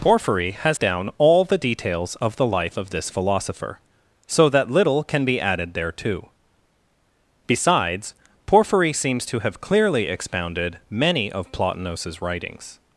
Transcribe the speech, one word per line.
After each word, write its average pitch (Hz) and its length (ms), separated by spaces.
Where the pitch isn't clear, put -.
Porphyry 113 480
has 151 300
down 95 380
all 165 280
the 190 120
details 92 600
of 113 200
the 135 80
life 90 320
of 92 140
this 82 180
philosopher, 95 680
so 156 240
that 127 200
little 151 320
can 143 220
be 127 160
added 87 320
thereto; 85 560
besides 101 640
Porphyry 190 480
seems 127 320
to 120 140
have 104 220
clearly 180 480
expounded 87 680
many 131 420
of - 180
Plotinos's 87 680
writings. - 600